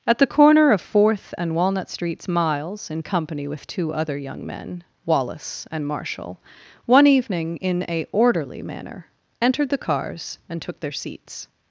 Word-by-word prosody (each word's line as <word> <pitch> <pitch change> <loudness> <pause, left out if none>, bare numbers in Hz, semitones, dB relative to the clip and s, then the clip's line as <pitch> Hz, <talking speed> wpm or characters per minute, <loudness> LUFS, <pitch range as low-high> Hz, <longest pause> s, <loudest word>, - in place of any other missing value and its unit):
At 235 - +4
the 275 - +6
corner 300 -1 +7
of 205 -6 +3
Fourth 210 0 +2
and 170 -2 -3
Walnut 185 +2 0
streets 170 -2 -6
Miles, 170 +2 -2
in 160 +1 -5
company 155 -5 -3
with 145 0 -9
two 170 -6 -4
other 155 -3 -3
young 135 -1 -9
men, 175 -1 -9 0.2
Wallace 150 -3 -2
and 155 -2 -4
Marshall, 150 0 -6 0.5
one 265 +4 +8
evening 190 - +2
in 180 -1 -2
a 165 -2 -3
orderly 235 +3 +1
manner, - - -10 0.4
entered 260 +4 +2
the 280 - 0
cars 170 - -4
and 170 -1 -6
took 175 +2 -9
their 145 -3 -5
seats. 135 - -9
175 Hz, 165 wpm, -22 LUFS, 160-220 Hz, 0.5 s, one